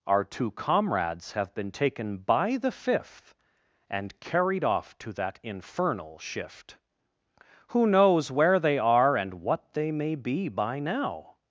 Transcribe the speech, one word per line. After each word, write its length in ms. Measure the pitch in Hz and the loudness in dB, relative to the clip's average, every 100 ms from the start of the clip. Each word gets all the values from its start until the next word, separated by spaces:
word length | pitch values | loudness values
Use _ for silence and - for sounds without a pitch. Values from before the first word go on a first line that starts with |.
| - | 2
Our 160 | 98 | 0
two 280 | 95 - 117 | 0 -4 -4
comrades 800 | - - 175 214 101 85 85 - | -4 0 0 2 0 -2 -6 -8
have 200 | 107 95 | -6 -4
been 180 | - 101 | -4 -8
taken 460 | - 143 - 107 98 | -2 -2 -2 -8 -6
by 400 | 95 117 196 254 | 0 2 2 -2
the 140 | 262 | -4
fifth 640 | - - 220 - - _ _ _ _ _ _ _ | -4 -2 -2 -2 -20 _ _ _ _ _ _ _
and 320 | 98 98 - | -6 -6 -12
carried 440 | - 170 185 190 | -4 -2 0 0
off 340 | 139 95 - _ | 0 0 -4 _
to 160 | 113 | -12
that 260 | 101 95 - | -6 -6 -8
infernal 760 | 113 98 - - 180 107 78 80 | -12 -12 -10 -2 -2 -2 -8 -16
shift. 600 | - 110 87 - - - _ _ _ _ _ _ _ _ _ | -10 -10 -10 -14 -20 -20 _ _ _ _ _ _ _ _ _
Who 180 | 240 | 0
knows 460 | 226 190 196 170 135 | 4 6 6 6 2
where 280 | 135 165 190 | 2 4 4
they 200 | 156 143 | 2 2
are 360 | 113 120 135 | 4 6 6
and 200 | 127 95 | 2 -2
what 380 | 90 92 160 _ | -6 -4 -4 _
they 180 | 151 156 | -4 -4
may 240 | 151 151 | -2 -4
be 340 | 156 120 147 185 | -4 -4 -4 -2
by 300 | 95 107 139 | -2 -4 -4
now! 560 | 147 240 262 82 - _ _ | -4 -4 -4 -8 -16 _ _